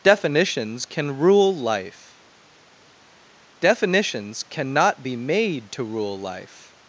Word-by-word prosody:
Definitions 165 - +2
can 145 -3 -5
rule 195 +5 +5
life. 110 - -6 1.4
Definitions 190 - +1
cannot 140 -2 0
be 130 -1 -6
made 135 - -2
to 130 - -6
rule 105 -3 -6
life. 95 -2 -13
135 Hz, 95 wpm, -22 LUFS, -, 1.4 s, rule